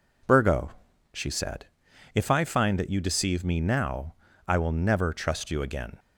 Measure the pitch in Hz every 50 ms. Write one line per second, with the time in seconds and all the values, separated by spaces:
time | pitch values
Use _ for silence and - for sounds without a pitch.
0 | _ _ _ _ _ - 127 135 113 98 80 62 64 - - - - _ _ _
1 | _ _ - - - 73 - - - - - - - _ _ _ _ _ _ -
2 | - - _ 107 - - 135 147 165 - - 127 110 104 101 87 92 - 95 98
3 | 85 92 - - - 95 90 87 90 90 85 82 80 90 120 139 104 67 64 65
4 | 71 80 - _ _ _ _ _ _ - 90 87 82 82 80 82 90 104 110 92
5 | 92 82 78 - - - 80 - - - 78 73 69 67 71 67 60 55 - -
6 | _ _ _